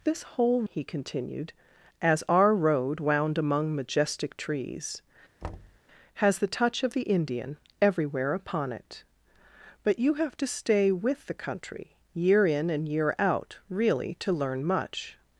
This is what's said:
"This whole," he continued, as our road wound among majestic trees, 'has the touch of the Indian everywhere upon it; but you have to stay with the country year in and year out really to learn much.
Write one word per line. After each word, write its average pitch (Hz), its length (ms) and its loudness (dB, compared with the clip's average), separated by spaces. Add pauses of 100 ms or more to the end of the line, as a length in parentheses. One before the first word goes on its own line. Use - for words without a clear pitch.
"This 311 200 -2
whole," 240 460 2
he 147 140 -6
continued, 131 680 -6 (500)
as 160 260 4
our 196 240 6
road 156 460 2
wound 151 400 2
among 151 360 0
majestic 147 600 -2
trees, - 640 -8 (1120)
'has 202 240 2
the 196 100 0
touch - 340 0
of 247 100 -2
the 247 100 -2
Indian 147 540 0 (240)
everywhere 147 520 2
upon 147 400 -4
it; - 320 -16 (800)
but 214 140 2
you 277 160 2
have 294 240 -2
to 269 80 -2
stay 202 440 2
with 202 360 -2
the - 80 -6
country - 600 -10 (180)
year 190 320 4
in 156 240 2
and 156 200 -2
year 151 300 0
out 180 400 0 (100)
really 180 460 0
to - 180 -2
learn 135 320 -2
much. - 520 -4 (240)